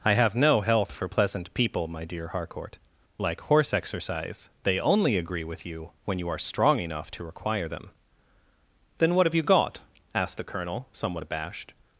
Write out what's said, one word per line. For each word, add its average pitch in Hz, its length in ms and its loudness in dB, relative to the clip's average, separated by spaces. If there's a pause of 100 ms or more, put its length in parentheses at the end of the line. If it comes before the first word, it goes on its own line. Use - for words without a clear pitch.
"I 107 100 6
have 107 200 4
no 127 280 4
health 110 300 2
for - 160 -6
pleasant 98 460 0
people, 95 340 -2
my 82 180 -8
dear 82 240 -8
Harcourt; 82 500 -8 (400)
like 85 220 -2
horse 151 320 4
exercise, 87 760 -4 (140)
they 92 160 2
only 160 360 2
agree 87 280 -2
with 80 220 -8
you 82 260 -8 (140)
when 95 120 -2
you 87 100 -4
are 82 120 -4
strong 127 400 2
enough 80 320 -6
to - 120 -10
require 90 440 -4
them." - 240 -10 (1040)
"Then 170 160 4
what 180 140 4
have 160 80 0
you 165 80 2
got?" 156 380 4 (340)
asked 95 240 -2
the 90 60 -6
Colonel, 92 480 -6
somewhat 87 320 -4
abashed. 78 520 -8 (260)